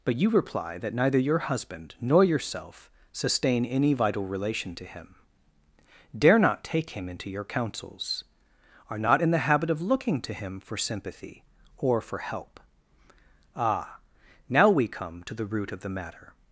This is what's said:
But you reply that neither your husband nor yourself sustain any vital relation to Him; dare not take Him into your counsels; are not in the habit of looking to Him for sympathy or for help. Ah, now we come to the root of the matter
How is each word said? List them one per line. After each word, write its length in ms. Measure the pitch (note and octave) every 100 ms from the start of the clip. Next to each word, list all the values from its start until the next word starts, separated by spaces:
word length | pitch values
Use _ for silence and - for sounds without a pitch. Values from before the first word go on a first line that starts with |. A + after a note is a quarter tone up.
But 120 | -
you 140 | A#2+ G#3
reply 480 | G#3+ - G#2 E2+ F2
that 160 | G#2+
neither 240 | A#2 C3 C3
your 200 | C3 D#3+
husband 560 | - C3 - E2 E2 -
nor 220 | A#2 E3
yourself 680 | F#3+ D3+ - F2+ E2 - - _ _
sustain 540 | - B2+ - C#3 B2
any 280 | A#2+ C3 C#3+
vital 320 | C3 G#2+ G2+
relation 500 | F#2+ F#2+ G2+ A2 F#2+ F2
to 100 | F#2
Him; 300 | F2 E2 - _ _ _ _ _ _ _ - _ A2+
dare 220 | D3 A3
not 240 | D3+ G#2
take 280 | - E3 -
Him 180 | G#2+ F2+
into 200 | F#2 G2+
your 140 | F#2+
counsels; 800 | G#2 B2 A2+ - - - - - - _ _ _ _ - -
are 100 | G#2+
not 220 | A2 C#3+
in 120 | E3
the 160 | E3 B2
habit 240 | D3 E3
of 100 | D#3
looking 400 | F3+ C4 B3 C#3
to 120 | -
Him 260 | G2 G2 F#2+
for 180 | - G#2+
sympathy 680 | - G#2 - - - - _ _ - -
or 220 | C3+ A#2
for 200 | - G2
help. 400 | - F#2+ - - - _ _ _ _ _ _ _ _ -
Ah, 420 | A2+ G2 - - _ _ - - -
now 220 | C3 G#3
we 180 | E3+ A2+
come 360 | - F2 E2+
to 100 | F2
the 140 | A2+ G#2
root 240 | G#2+ G2
of 80 | F#2+
the 100 | G2+
matter 460 | F#2+ E2+ - - _ _